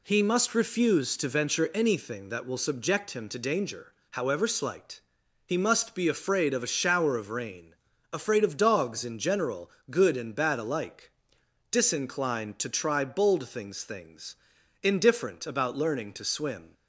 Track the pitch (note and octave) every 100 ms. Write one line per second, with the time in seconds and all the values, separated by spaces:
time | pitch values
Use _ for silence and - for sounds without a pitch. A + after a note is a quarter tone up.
0 | - G#3 G#3 A#3+ - A3+ - G#3+ A#3+ F3
1 | B2 - C#3 D3 D3+ - D#3+ G#3 A3+ E3
2 | - G#2 G2 A#2+ B2+ B2+ - C3 A2+ G3+
3 | G3+ B2 G#2+ B2 B2 F3 G3 F2 - _
4 | _ - B2+ D3 A3 - C3 F2 - -
5 | _ _ _ _ _ F3+ G3+ A3 - -
6 | E3+ - - G3 D3+ C3 A#2+ - F3+ F3+
7 | D#3 A#2+ G2+ A#2 A2+ F2+ E2 _ _ _
8 | _ D#3 - G#3+ G#3 C#3 G#3+ G#3 B2 G#2+
9 | A#2+ A2+ D#3+ G3+ D3 F#2 F2 _ - C#3
10 | F#3+ C3 A#2 G#2+ D#3 B2+ A2 D#3 G#2 -
11 | - _ _ _ _ _ _ A#3+ - D#3
12 | C3 - C3 A#2 G#2+ G2+ B2 - D#3 D3
13 | C3+ D3 G3+ F3 B2 B2 G2+ G2 - G2+
14 | D#2+ D#2+ - - _ _ _ _ G3 G3
15 | A3+ A3+ A2 F2+ D#3 C3 B2+ B2 D#3+ C3+
16 | G#2 - G2+ - D3 G2+ E2 _